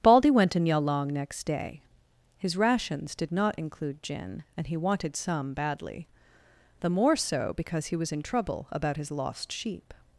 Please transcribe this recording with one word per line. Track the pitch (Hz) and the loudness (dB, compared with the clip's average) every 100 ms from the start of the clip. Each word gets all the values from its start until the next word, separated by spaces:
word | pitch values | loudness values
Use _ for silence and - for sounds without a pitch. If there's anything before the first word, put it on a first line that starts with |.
Baldy | 226 247 285 | 10 10 10
went | 254 185 | 6 6
to | 180 | 4
Nyalong | 165 151 147 143 143 | 4 4 2 0 -2
next | 143 143 - | -4 -6 -8
day. | - 147 - - _ _ _ _ _ _ | -4 -4 -6 -12 _ _ _ _ _ _
His | 190 175 | -4 2
rations | 226 247 - 147 151 | 2 2 -2 -6 -6
did | - 160 | -6 -2
not | 175 208 - | 0 0 0
include | 160 - 147 143 | -8 -6 -6 -6
gin, | - - 92 95 - - | -8 -8 -8 -10 -12 -10
and | 135 | -6
he | 160 | -2
wanted | 180 196 160 - | 0 -2 -2 -6
some | - 160 135 | -4 -4 -4
badly, | 135 147 143 - 53 165 _ _ _ _ _ _ _ | -4 -4 -4 -8 -12 -16 _ _ _ _ _ _ _
the | 175 | 0
more | 180 262 - | 2 4 2
so | - 139 110 - | 0 -2 -2 -4
because | 160 165 - | -4 -4 -4
he | 165 | -4
was | 160 | -4
in | 151 | -6
trouble | - 247 190 - - | -2 -2 -2 -6 -6
about | 151 147 147 | -4 -2 -4
his | 147 | -6
lost | 147 135 139 - | -4 -6 -6 -12
sheep. | - 226 175 _ - _ | -8 -8 -8 _ -20 _